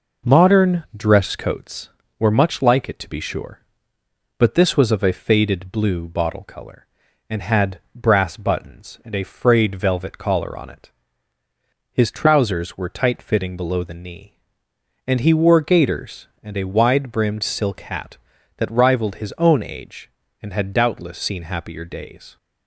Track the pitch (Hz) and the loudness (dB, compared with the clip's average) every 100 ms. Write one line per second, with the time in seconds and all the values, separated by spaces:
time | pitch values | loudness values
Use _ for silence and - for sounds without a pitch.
0 | _ _ 117 143 185 196 185 175 - 104 | _ _ 4 6 6 6 4 0 -6 -4
1 | 107 104 - - 98 - - - - _ | 4 4 4 -6 -4 -6 -10 -18 -18 _
2 | _ _ 110 110 160 - 123 131 - - | _ _ 0 2 0 2 2 2 -2 -12
3 | - 73 - - - - _ _ _ _ | -10 -10 -8 -8 -8 -16 _ _ _ _
4 | _ _ _ _ 117 - 175 - 113 107 | _ _ _ _ 2 4 2 2 2 2
5 | 95 90 - 107 104 92 92 107 104 87 | 0 -2 0 2 2 -2 -4 -2 0 -2
6 | 85 87 82 73 - - 53 - _ _ | -4 -2 -4 -4 -16 -16 -16 -20 _ _
7 | _ _ _ 110 95 110 98 92 _ - | _ _ _ -8 0 2 2 -4 _ -4
8 | 113 101 92 - 98 92 69 60 - - | 2 4 2 -4 -2 -2 -6 -20 -20 -20
9 | 113 101 95 _ 123 117 107 98 98 92 | -8 -8 -8 _ 2 4 2 0 -2 -2
10 | 90 - 107 92 - - 65 - _ _ | -6 -8 -2 -2 -4 -10 -14 -18 _ _
11 | _ _ _ _ _ _ _ _ _ - | _ _ _ _ _ _ _ _ _ 0
12 | 117 - 151 156 110 87 87 - 90 - | 0 2 2 4 2 -2 -6 -8 -10 -2
13 | 127 120 - 104 92 90 87 90 87 85 | -2 -2 -2 -2 -2 -6 -4 -4 -4 -10
14 | 90 87 98 _ _ _ _ _ _ _ | -14 -16 -20 _ _ _ _ _ _ _
15 | - 127 139 160 165 165 151 180 123 80 | -2 2 2 4 6 4 4 2 2 -2
16 | - - - _ 107 98 95 101 120 139 | -8 -18 -20 _ -10 -6 -2 2 2 2
17 | 135 113 107 104 - - 101 - - 90 | -2 -2 -2 -2 -8 -4 -4 -4 -10 -10
18 | - - _ _ _ _ 113 117 127 127 | -10 -20 _ _ _ _ -2 2 2 2
19 | 110 - 104 - 170 143 87 67 - - | -2 -6 -12 0 2 2 0 -12 -14 -20
20 | - _ _ _ 107 101 98 98 120 - | -20 _ _ _ -6 -4 -2 0 0 -2
21 | 87 - - 92 82 90 - 80 85 82 | -12 -10 -8 -8 -6 -8 -8 -12 -10 -12
22 | - - - _ _ _ | -14 -18 -20 _ _ _